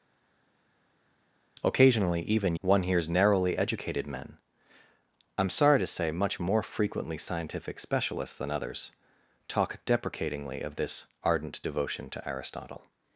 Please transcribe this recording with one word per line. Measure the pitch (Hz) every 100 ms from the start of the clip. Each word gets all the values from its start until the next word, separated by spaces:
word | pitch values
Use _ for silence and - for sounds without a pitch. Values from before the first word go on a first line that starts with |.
| _ _ _ _ _ _ _ _ _ _ _ _ _ _ _ -
Occasionally | 101 - 131 113 92 85
even | 85 107 95 82
one | 92 98
hears | 92 90 80
narrowly | 87 101 98 90 87
educated | 104 110 - 71
men, | 69 65 - 85 _ _ _ - _ _ _ _ _ -
I |
am | 98
sorry | - 147 139
to | 90
say | - 82
much | 80 98 -
more | 87 107
frequently | - - 104 - 78 80
scientific | - 85 82 85 - -
specialists | - 131 - - 67 -
than | 71
others, | 73 64 - - _ _ _ _ _ -
talk | 107 95 - -
deprecatingly | 120 92 - 80 73 71 67
of | 78
this | 76 76 - - _
ardent | 90 82 76 -
devotion | 80 73 71 - 69
to | - 73
Aristotle. | 67 - - - - _ _ _